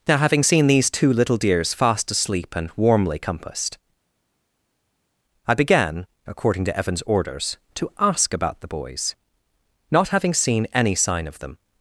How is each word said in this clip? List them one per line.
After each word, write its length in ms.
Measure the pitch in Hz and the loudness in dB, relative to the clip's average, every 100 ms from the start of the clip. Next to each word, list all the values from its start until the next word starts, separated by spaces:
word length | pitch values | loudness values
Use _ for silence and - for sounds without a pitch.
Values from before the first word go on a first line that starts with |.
| - | 2
Now, 100 | 147 | 2
having 260 | 151 147 | 4 2
seen 260 | 139 165 143 | 4 4 6
these 220 | 135 120 | 4 2
two 220 | - 143 | 2 2
little 260 | 117 120 117 | 2 2 2
dears 360 | 104 87 82 | 2 2 0
fast 360 | - 123 107 - | 0 0 0 -4
asleep 460 | - - 95 85 | -4 -2 -4 -4
and 140 | 85 82 | -8 -6
warmly 440 | - 113 110 92 76 | 0 4 4 2 -2
compassed, 580 | - 82 - - - - _ _ _ _ _ _ _ _ _ _ _ _ _ _ _ _ - | -6 -8 -10 -8 -10 -10 _ _ _ _ _ _ _ _ _ _ _ _ _ _ _ _ -2
I 80 | |
began, 520 | 117 143 180 87 80 90 _ - | 0 4 4 2 -4 -12 _ -16
according 400 | - 110 95 92 | -2 0 0 -2
to 100 | 98 | -2
Evan's 260 | 95 90 | -4 -4
orders, 560 | - 101 78 69 - - _ - | 0 0 0 -6 -10 -10 _ -8
to 140 | - - | -8 0
ask 360 | 208 170 - | 0 0 -2
about 260 | 82 80 - | -2 -4 -6
the 80 | - | -10
boys, 500 | 78 65 64 - - _ _ _ _ _ _ _ | -10 -8 -8 -8 -10 _ _ _ _ _ _ _
not 180 | 160 190 | 0 2
having 260 | 196 180 | 0 0
seen 320 | 165 - 113 113 | 0 0 0 0
any 240 | 127 113 92 | 0 0 0
sign 320 | - 87 78 | -2 -2 -6
of 120 | - | -10
them. 180 | 69 - _ _ | -14 -16 _ _